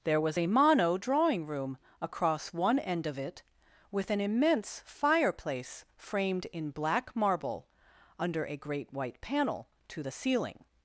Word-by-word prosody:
There 155 -1 +3
was 160 +2 0
a 170 -1 +2
mono 250 - +6
drawing 265 - +2
room 135 -3 -5 0.2
across 160 -2 -1
one 195 +10 +3
end 175 - -3
of 145 -3 -4
it, 140 +6 -7 0.5
with 200 +1 -2
an 205 -1 +2
immense 225 +4 +2
fireplace 285 - +1
framed 190 -3 -2
in 160 -3 -6
black 155 - -1
marble 200 -6 0 0.5
under 165 -2 -1
a 145 - -6
great 145 -3 -6
white 135 -3 -6
panel 285 +3 -1 0.2
to 155 - -8
the 135 -2 -6
ceiling. 255 - -2
175 Hz, 150 wpm, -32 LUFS, 155-235 Hz, 0.5 s, mono